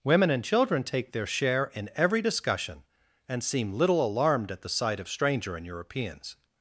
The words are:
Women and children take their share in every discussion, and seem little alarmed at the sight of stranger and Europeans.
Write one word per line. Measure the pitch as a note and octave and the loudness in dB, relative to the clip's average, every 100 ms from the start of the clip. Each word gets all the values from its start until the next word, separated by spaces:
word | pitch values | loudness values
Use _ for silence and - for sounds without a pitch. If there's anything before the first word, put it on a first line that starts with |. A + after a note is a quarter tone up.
Women | C3+ E3+ F3+ | 6 6 6
and | C3 | 2
children | - A3 B3+ D3 | 2 2 4 0
take | - C3 A#2 | 0 -4 -2
their | A2+ G2+ | -4 -4
share | - C3+ B2+ C#3 | 0 2 2 -2
in | A2 G2+ - | -6 -8 0
every | F3+ A3+ | 2 2
discussion, | A3 - - F#2+ - D2 _ _ _ _ - | 0 -2 -2 -2 -4 -12 _ _ _ _ -6
and | B2+ | -4
seem | - C3+ G#2+ | -2 -2 -2
little | G2+ F3 E3+ | 0 2 4
alarmed | A#2+ G#2 D3+ C#3 G2 | 2 2 2 2 -2
at | F#2 | -8
the | - | -6
sight | - A#2 G2+ | -2 -2 -2
of | F#2 | -6
stranger | - C#3+ C3+ G2+ | -2 0 0 -4
and | E2+ | -8
Europeans. | F2 F2 F2 C3+ G#2+ - - - _ _ | -8 -10 -8 -6 -6 -8 -16 -18 _ _